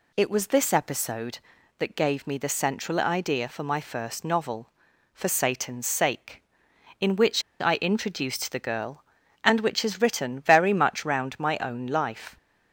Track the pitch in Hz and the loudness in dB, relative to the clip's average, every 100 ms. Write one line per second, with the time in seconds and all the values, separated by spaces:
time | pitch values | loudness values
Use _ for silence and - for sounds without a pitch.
0 | _ - 175 208 196 277 - 170 - 135 | _ 0 2 0 2 2 4 0 0 -6
1 | - 113 117 - _ _ _ _ 156 - | -4 -4 -6 -8 _ _ _ _ -6 0
2 | 151 139 - 139 143 - 139 139 - 165 | 0 0 -4 -4 -4 0 -2 -2 -4 0
3 | 143 180 175 135 120 - 143 147 - 123 | 0 0 -2 -2 -4 -6 -4 -4 -4 -8
4 | 113 - 160 170 143 113 120 _ _ _ | -6 -8 -2 -2 -2 -10 -10 _ _ _
5 | _ - 185 - 127 127 - 123 - - | _ -6 -2 0 0 -2 -6 -6 -4 2
6 | 156 113 - - _ _ _ _ - - | 2 0 -10 -20 _ _ _ _ -20 -2
7 | 196 190 226 - - _ - 165 170 220 | 0 4 2 2 -6 _ 0 2 0 0
8 | 202 - 135 - - 127 - 113 110 147 | -2 -4 -6 -4 -6 -6 -4 -4 -4 -10
9 | _ _ _ _ - 226 214 - 220 185 | _ _ _ _ 4 4 2 0 -4 0
10 | 226 - 127 131 - 160 190 196 147 - | 0 0 -6 -2 8 8 8 4 2 0
11 | 151 139 131 - 151 156 131 120 127 151 | -2 -2 -2 -2 -2 -2 -4 -6 -2 -2
12 | 135 113 - - _ _ _ | -2 -6 -16 -20 _ _ _